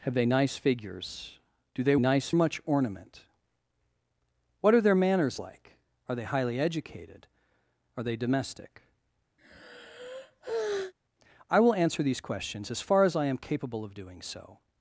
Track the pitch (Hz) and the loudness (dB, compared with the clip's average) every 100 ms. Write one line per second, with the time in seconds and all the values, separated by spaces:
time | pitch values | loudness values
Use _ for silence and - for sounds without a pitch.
0 | - 123 120 131 139 - 143 120 104 92 | -2 0 2 4 2 0 0 0 -4 -12
1 | - - - - _ _ _ - 127 143 | -12 -14 -16 -20 _ _ _ -2 2 4
2 | 131 139 - 170 160 - - 143 123 92 | 4 2 2 2 2 -2 -2 0 0 -6
3 | - - _ _ _ _ _ _ _ _ | -16 -20 _ _ _ _ _ _ _ _
4 | _ _ _ _ _ _ 202 233 208 190 | _ _ _ _ _ _ 4 6 6 4
5 | 185 190 139 - 92 - - _ _ _ | 4 2 0 -2 -12 -16 -20 _ _ _
6 | - 120 104 139 123 120 160 160 - - | -8 -6 -2 -2 -2 -2 -2 -4 -8 -16
7 | 85 90 _ _ _ _ _ _ _ - | -16 -20 _ _ _ _ _ _ _ -6
8 | 117 113 120 135 127 - - - _ _ | -4 -2 0 0 -2 -12 -18 -20 _ _
9 | _ _ _ _ _ - - - - 508 | _ _ _ _ _ -20 -20 -20 -20 -18
10 | 494 523 539 _ - 453 427 403 381 _ | -16 -16 -18 _ -6 -4 -2 -4 -6 _
11 | _ _ _ _ - 180 233 202 165 - | _ _ _ _ 0 4 4 4 0 2
12 | 143 123 - 104 - 104 104 117 - 196 | 0 -2 -4 -8 -6 -10 -8 -8 2 4
13 | 190 160 143 131 - 147 131 113 107 101 | 6 4 0 -2 -4 -4 -4 -8 -8 -12
14 | 92 90 - - 82 104 _ _ | -14 -14 -14 -14 -16 -20 _ _